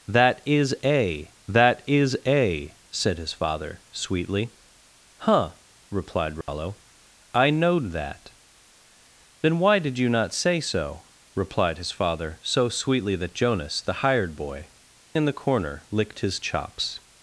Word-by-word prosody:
"That 125 +4 +5
is 145 -1 +3
A 90 - +1
that 120 +1 +6
is 140 -1 +4
A," 90 - +1
said - - 0
his 80 -1 -5
father, 75 -1 -4
sweetly. 100 +5 -3 0.6
"Huh," - - +3 0.3
replied 80 0 -3
Rollo," 80 +6 -7 0.6
I 125 +4 +6
knowed 160 - +2
that."" 80 -3 -8 1.1
Then 160 +2 +4
why 205 +3 +6
did 140 -8 -3
you 125 -1 +3
not 115 -6 +1
say 175 -2 +2
so?" - - -3 0.3
replied - - 0
his 90 -2 -5
father, 85 -1 -3
so 125 -2 +2
sweetly 120 -3 0
that 90 0 -6
Jonas, 110 -11 0
the - - -4
hired 120 - +2
boy. 75 -1 -10 0.5
in 155 -1 +3
the 145 - +1
corner, 80 - -2
licked 105 0 -2
his 100 -3 -2
chops. - - -3
115 Hz, 135 wpm, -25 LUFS, 85-135 Hz, 1.1 s, that